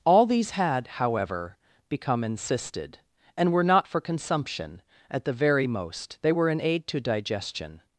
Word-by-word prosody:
All 190 +8 +9
these 235 -3 +1
had, 160 -11 0
however, 100 -8 -3 0.3
become 130 -5 -1
encysted, 110 -1 -4 0.4
and 175 0 +4
were 175 +1 +4
not 185 +2 +6
for 170 - -2
consumption; 145 - -4 0.3
at - - -5
the 145 - 0
very 140 +1 +3
most 95 -8 -6
they 155 - +4
were 165 0 +3
an 155 0 -1
aid 165 0 0
to 145 - -2
digestion! 105 - -4
145 Hz, 160 wpm, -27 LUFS, 110-170 Hz, 0.4 s, All